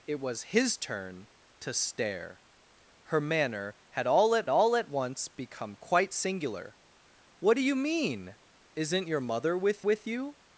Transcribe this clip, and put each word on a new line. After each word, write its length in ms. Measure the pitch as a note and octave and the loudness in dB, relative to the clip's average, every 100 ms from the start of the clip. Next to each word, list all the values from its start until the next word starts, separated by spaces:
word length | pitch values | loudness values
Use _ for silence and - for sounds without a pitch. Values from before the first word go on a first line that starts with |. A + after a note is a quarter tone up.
| - | -6
It 120 | D3 | -4
was 240 | C3 A#2 | -4 -6
his 340 | - G#3+ B3+ - | 0 2 2 -2
turn 500 | - G#2+ F#2+ F#2 A2 - - _ | -6 -6 -8 -12 -18 -20 -20 _
to 140 | - | -6
stare. 680 | A#2+ - - G#2+ F#2 E2+ F#2 _ - _ - - - | -4 -4 -2 -2 -2 -10 -16 _ -20 _ -20 -20 -20
Her 180 | - D#3 | -2 -2
manner 540 | D3+ D#3+ C3+ G#2+ G2+ - - | 2 0 0 -2 -8 -10 -8
had 160 | - A#2+ | -2 2
all 280 | D3+ A3 | 4 6
at 140 | A3+ D3+ | 4 4
all 260 | D3 A3+ A#3 | 4 4 2
at 140 | F3 | 0
once 400 | C#3+ B2+ C3 - | -2 -4 -6 -10
become 460 | - B2+ - A2 G2+ | -10 -12 -8 -10 -10
quite 380 | - F3+ F#3+ | 2 2 2
singular. 680 | - F#3+ F#3+ C#3+ F#2+ G#2 - - _ - - - - | -2 -2 -2 -4 -6 -10 -18 -20 _ -20 -20 -20 0
"What 160 | F#3 A#3+ | 4 4
do 60 | |
you 120 | C4 | 4
mean? 640 | C4+ C#4+ E4 A#3 G#2+ F#2 - _ _ _ - | 2 0 0 0 -2 -10 -16 _ _ _ -6
Isn't 320 | D#3 F#3 E3+ | -2 -2 0
your 120 | D3+ | -2
mother 380 | B2 A#2 D3+ F3+ | 0 0 0 2
with 260 | G3 G#3 | 2 2
with 260 | G3+ G#3+ | 0 0
you?" 300 | A3 A#3+ C#4 D4 _ | -2 -4 -6 -10 _